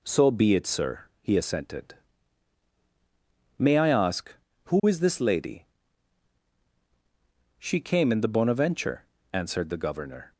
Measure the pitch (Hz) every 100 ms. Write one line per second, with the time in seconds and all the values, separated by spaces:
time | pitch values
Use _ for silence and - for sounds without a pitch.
0 | - - 139 113 110 92 - - 69 60
1 | - _ - 98 - 85 69 71 - -
2 | _ _ _ _ _ _ _ _ _ _
3 | _ _ _ _ _ - 131 147 156 123
4 | 90 90 - - _ _ - 180 208 170
5 | 175 - 120 87 - 53 _ _ _ _
6 | _ _ _ _ _ _ _ _ _ _
7 | _ _ _ _ _ _ - 180 - 180
8 | 143 110 113 110 117 120 156 170 - 60
9 | _ _ _ 95 87 92 80 85 80 73
10 | 69 64 -